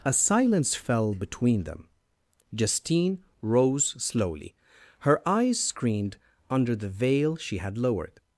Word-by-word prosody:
A 135 - 0
silence 210 - +4
fell 110 -4 -1
between 105 +2 -1
them. 80 +1 -13 0.7
Justine 165 - +1 0.2
rose 130 +5 +3
slowly, 90 -11 -3 0.4
her 145 +1 +3
eyes 235 +5 +2
screened 110 - -2 0.3
under 130 -2 +1
the 105 -2 -7
veil 135 +10 +1
she 135 - -7
had 100 +3 -7
lowered. 120 -4 -3
125 Hz, 120 wpm, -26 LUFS, 105-155 Hz, 0.7 s, silence